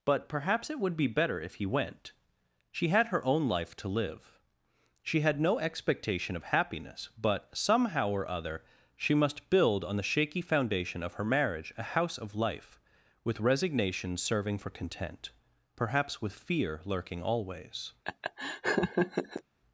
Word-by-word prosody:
But 140 -1 +2
perhaps 195 - 0
it 305 -2 -5
would 185 -5 0
be 150 -4 +4
better 160 +5 +1
if - - -9
he 105 - -3
went. 95 - -2 0.6
She 170 - 0
had 220 +7 +5
her 175 -4 +1
own 135 +3 +3
life 85 -6 -1
to 100 - -6
live. 110 +1 -4 0.6
She 160 - +2
had 150 -1 +3
no 185 - +4
expectation - - -1
of - - -8
happiness, - - -1
but, - - 0
somehow 205 - +3
or 100 -1 -2
other, 85 -3 -5 0.3
she - - +2
must 145 -1 +2
build 145 - +5
on 100 - -2
the 100 -1 -1
shaky 150 +3 +2
foundation 110 - +1
of 85 - -6
her 100 - -3
marriage 120 - +1
a 115 - -5
house 165 +8 0
of 105 -2 -10
life, 110 - -3 0.4
with 115 -2 -2
resignation 120 - +2
serving 105 +2 0
for 100 - -8
content, - - -8 0.4
perhaps 140 +4 0
with 105 -2 -4
fear 80 - -2
lurking 90 -2 -4
always. 110 -3 -4
120 Hz, 150 wpm, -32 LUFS, 100-155 Hz, 0.6 s, had